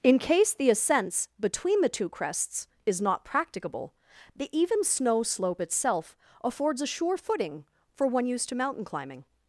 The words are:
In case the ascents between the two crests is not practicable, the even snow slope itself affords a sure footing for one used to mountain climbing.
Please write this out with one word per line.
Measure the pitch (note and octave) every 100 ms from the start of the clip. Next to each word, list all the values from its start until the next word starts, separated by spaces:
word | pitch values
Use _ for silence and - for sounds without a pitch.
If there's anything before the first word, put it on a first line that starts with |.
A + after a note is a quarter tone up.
In | B3+ C4
case | - F4 G#4+
the | - C4+
ascents | G#3+ - C#4 F#3+ - - _
between | G3+ - F4 G#4
the | C#4+
two | - F3+
crests | - D3+ - - - - _ -
is | F3+
not | G3+ F#3
practicable, | - C#4 E4 F3+ E3 C3 - _ _ - -
the | - C#4
even | D4+ F4 A4
snow | F#4 - B3+ A3+
slope | A3+ - F#3 F3
itself | E3+ - C4 F3+ - _ _ -
affords | C4 - D4 B3+
a | C#4+
sure | - E4+ F#4
footing | - A4 F3 D3+ - _ _
for | - C4+
one | B3 B3
used | B3 -
to | B3
mountain | C4 - F#3+
climbing. | D3+ C3+ C3 - _